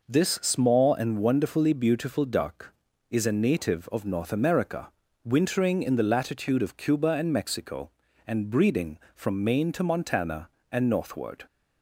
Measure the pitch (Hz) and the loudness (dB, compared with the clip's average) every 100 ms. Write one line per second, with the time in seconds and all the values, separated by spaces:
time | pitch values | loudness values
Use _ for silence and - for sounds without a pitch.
0 | - 135 180 - - - 123 120 135 - | 2 2 2 -2 -4 2 4 6 4 2
1 | 113 107 110 139 151 160 156 143 117 117 | 0 0 2 2 0 0 0 2 2 2
2 | 135 147 139 104 73 _ - _ _ _ | 0 -4 0 -2 -2 _ -20 _ _ _
3 | _ 117 110 104 113 160 - 85 - 110 | _ -2 0 0 0 0 0 -4 -4 -6
4 | 101 87 85 107 147 156 - 64 - _ | -4 -6 -4 -2 0 0 -2 -8 -12 _
5 | _ _ 120 135 185 - 185 185 127 123 | _ _ 0 0 2 0 0 0 0 2
6 | 107 117 131 143 - 131 98 - - 147 | 2 2 -2 -8 -2 -2 -2 -4 0 2
7 | 156 151 165 127 - - - 67 71 _ | 2 0 0 -2 -2 -10 -8 -10 -10 _
8 | _ _ - 113 104 120 202 131 80 76 | _ _ -6 -4 0 2 2 2 -6 -10
9 | - _ - 98 104 131 165 - 180 170 | -20 _ -4 0 0 0 -2 -2 -2 -2
10 | 165 101 85 78 85 _ _ 123 123 101 | -2 -2 -2 -6 -12 _ _ 0 2 0
11 | - - 60 - - _ _ _ | -2 -10 -10 -12 -20 _ _ _